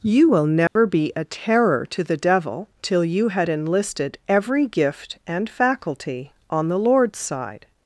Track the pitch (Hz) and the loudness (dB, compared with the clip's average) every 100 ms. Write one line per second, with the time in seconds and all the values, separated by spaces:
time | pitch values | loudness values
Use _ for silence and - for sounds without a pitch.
0 | 214 233 330 190 151 156 165 220 226 170 | 2 4 6 6 4 2 2 2 2 2
1 | 151 - 160 - - 226 226 127 131 - | -2 -4 -10 -8 0 2 2 0 -2 -6
2 | 160 160 175 185 151 120 214 _ - 180 | -4 0 2 2 0 -8 -12 _ -2 0
3 | 170 180 226 185 170 156 156 185 202 - | 0 0 0 0 -2 -2 0 -2 -2 -6
4 | 143 - - 202 208 277 269 - 143 - | -6 -6 0 0 2 -2 0 0 0 -2
5 | - - - 170 220 - 254 262 - 135 | -18 -16 -8 -6 -6 0 0 0 -6 -8
6 | - 127 139 _ _ 160 160 185 226 262 | -8 -10 -12 _ _ -2 0 0 2 2
7 | 240 - - 135 120 107 - _ | 2 -2 -8 -8 -8 -12 -20 _